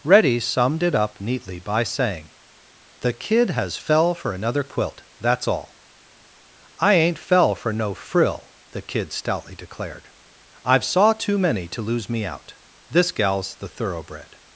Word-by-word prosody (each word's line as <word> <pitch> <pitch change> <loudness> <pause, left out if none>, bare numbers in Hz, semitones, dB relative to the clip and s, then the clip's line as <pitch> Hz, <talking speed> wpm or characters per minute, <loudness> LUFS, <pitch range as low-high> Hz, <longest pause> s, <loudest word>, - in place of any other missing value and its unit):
Reddy 150 - +7
summed 125 +7 +1
it 175 0 +2
up 105 -1 -1
neatly 100 -5 -5
by 105 +6 0
saying, 95 - -3 0.7
"The 125 -1 +1
Kid 220 - +2
has - - -2
fell 160 +3 +3
for 170 - -4
another 115 +9 -1
quilt, 135 - -5 0.2
that's 120 +3 +1
all." - - -3 1.0
"I 205 0 +6
'ain't 170 0 +3
fell 180 -1 +4
for 115 - -4
no 110 -2 -2
frill," - - -1 0.2
the - - -7
Kid - - -5
stoutly - - -4
declared. - - -11 0.6
"I've 130 +1 +5
saw 210 +4 +5
too 210 -2 -1
many 155 - 0
to 115 - -6
lose 115 -1 -3
me 115 -2 -2
out. 95 - -10 0.3
This 175 +1 +4
gal's 95 - -1
the 100 - -10
thoroughbred." 90 -6 -8
120 Hz, 155 wpm, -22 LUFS, 105-170 Hz, 1.0 s, Reddy